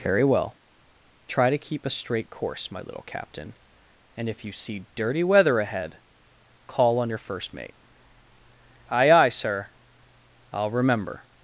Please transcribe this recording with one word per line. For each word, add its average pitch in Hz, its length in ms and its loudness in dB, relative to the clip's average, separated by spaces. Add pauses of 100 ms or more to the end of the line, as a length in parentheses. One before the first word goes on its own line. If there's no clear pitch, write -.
"Very 101 200 2
well. 123 320 2 (720)
Try 127 220 2
to 147 80 0
keep - 280 -8
a 135 40 -4
straight - 400 -4
course, - 420 -8
my 95 80 -10
little - 260 -14
captain, - 480 -12 (640)
and 117 100 -6
if 110 160 -8
you 104 80 -10
see 101 340 -8 (100)
dirty 127 280 -2
weather 175 360 6
ahead, 95 360 -4 (720)
call 120 320 2
on 120 100 -2
your 110 100 -4
first - 360 -10
mate." 57 220 -14 (1120)
"Aye, 131 220 6
aye, 156 180 8
sir. 104 380 -4 (840)
I'll 104 200 -2
remember." 120 520 0 (200)